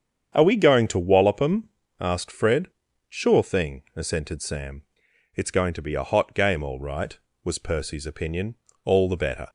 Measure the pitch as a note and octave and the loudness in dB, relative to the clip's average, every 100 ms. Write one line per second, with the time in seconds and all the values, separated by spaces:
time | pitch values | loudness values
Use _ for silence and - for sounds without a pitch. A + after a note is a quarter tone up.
0 | _ _ _ - D#3+ A#3 D#3 B2+ A2 G2 | _ _ _ 2 4 6 6 6 2 -2
1 | F2 F#2+ G2 - D3 G#3 - _ _ _ | 4 6 6 2 0 -2 -4 _ _ _
2 | F2+ F2+ - - G#2+ C3 F#3 _ _ _ | -4 -4 -6 -2 2 2 -2 _ _ _
3 | _ - A#3+ F3+ - F#2+ D2+ C#2 _ - | _ -4 2 4 2 -2 -2 -8 _ -10
4 | - E2 D2 D#2 - D2+ C#2 C#2 _ _ | -4 -4 -6 -10 -8 -8 -8 -14 _ _
5 | _ _ _ - - F#2 F2+ E2 D2+ C#2+ | _ _ _ -8 -2 -2 -2 -4 -6 -6
6 | C2+ G#2+ - - G2+ E2 C#2 C2 C#2+ C#2+ | 0 0 0 -2 -2 -2 -6 -8 -8 -6
7 | G2+ - _ _ F2 - - D#2+ C#2+ D2+ | -8 -10 _ _ -8 -8 -4 -4 -4 -10
8 | D#2 - D#2+ E2+ G#2 A#2 _ _ - F#2+ | -12 -8 -6 -4 -6 -10 _ _ 0 2
9 | F#2 F2 C#2+ B1 - | 2 -2 -4 -6 -12